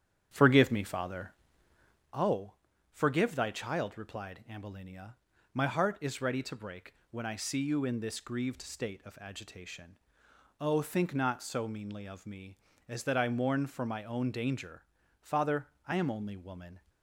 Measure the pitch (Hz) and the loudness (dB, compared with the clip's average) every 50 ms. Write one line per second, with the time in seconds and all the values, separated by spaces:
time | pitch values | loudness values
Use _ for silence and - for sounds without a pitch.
0 | _ _ _ _ _ _ - - 139 131 131 139 135 - 117 107 95 - - 92 | _ _ _ _ _ _ 6 8 8 10 12 10 8 8 4 -2 0 -2 -4 -4
1 | 90 92 95 90 98 - _ _ _ _ _ _ _ _ _ _ _ _ _ _ | -4 -4 -6 -8 -10 -12 _ _ _ _ _ _ _ _ _ _ _ _ _ _
2 | _ _ - 131 175 202 135 98 98 101 _ _ _ _ _ _ _ _ _ - | _ _ -2 0 2 2 2 2 -2 -10 _ _ _ _ _ _ _ _ _ 2
3 | 156 147 127 160 214 233 175 135 117 107 101 - 110 117 139 175 127 101 - 110 | 2 4 6 4 2 2 2 0 0 0 -2 -6 -6 -2 -2 -2 -2 -4 -6 -10
4 | 107 - - 110 98 95 92 90 - - 110 104 101 104 98 98 95 92 92 92 | -12 -10 -8 -8 -8 -8 -12 -14 -14 -14 -12 -10 -10 -10 -10 -10 -12 -12 -14 -14
5 | 95 107 - _ _ _ _ _ _ _ _ 127 139 135 123 151 180 202 202 - | -14 -16 -16 _ _ _ _ _ _ _ _ 0 0 2 4 2 2 2 2 -2
6 | 151 135 127 - 135 127 123 135 131 - - 113 107 98 90 90 _ - _ _ | -4 -4 -4 0 0 0 0 0 -4 -6 -10 -10 -10 -10 -10 -12 _ -20 _ _
7 | _ _ - 117 117 113 110 104 - - - 135 139 147 151 147 135 127 120 113 | _ _ -8 -6 -4 -4 -4 -4 -6 -2 -2 0 0 2 2 2 2 2 0 0
8 | 110 110 - - - - 120 120 123 131 123 - - - - - 127 107 98 92 | -2 -4 -6 -6 -8 -4 -2 -2 -2 -2 -4 -6 -12 -14 -6 -4 -4 -4 -4 -10
9 | - 101 - - 101 98 98 - 107 - - 98 90 - - - 85 85 98 _ | -14 -16 -16 -12 -12 -12 -12 -12 -14 -14 -16 -16 -14 -14 -14 -14 -16 -20 -20 _
10 | _ _ _ _ _ _ - - _ _ _ _ 147 151 151 151 143 - - 185 | _ _ _ _ _ _ -20 -20 _ _ _ _ 0 2 2 2 2 2 2 2
11 | 180 170 143 135 131 127 120 120 - - - 123 113 110 110 107 104 101 104 104 | 2 2 2 2 2 2 0 0 -8 -4 -2 -2 -2 -2 -6 -6 -6 -8 -8 -8
12 | 101 98 98 95 - 107 101 95 95 95 98 _ _ _ _ _ _ - 120 117 | -8 -10 -12 -12 -12 -12 -12 -10 -12 -16 -18 _ _ _ _ _ _ -10 -8 -4
13 | - 143 131 127 120 120 120 120 127 131 135 135 143 135 - - 127 113 110 107 | 0 2 4 4 4 4 2 2 2 2 2 2 0 -2 -2 -4 -4 -2 -2 -6
14 | 104 113 117 123 123 127 113 120 117 131 135 117 - 85 80 90 _ _ _ _ | -6 -4 -2 0 0 0 0 0 -2 -2 -2 -2 -6 -12 -14 -18 _ _ _ _
15 | _ _ _ _ _ - - 147 151 151 147 147 135 _ _ _ _ - 160 185 | _ _ _ _ _ 0 2 2 4 4 2 0 -2 _ _ _ _ -2 0 2
16 | 180 143 113 107 104 104 101 95 87 95 92 87 87 87 90 92 _ _ _ _ | 2 2 0 -2 -4 -6 -8 -8 -10 -12 -12 -12 -12 -14 -16 -18 _ _ _ _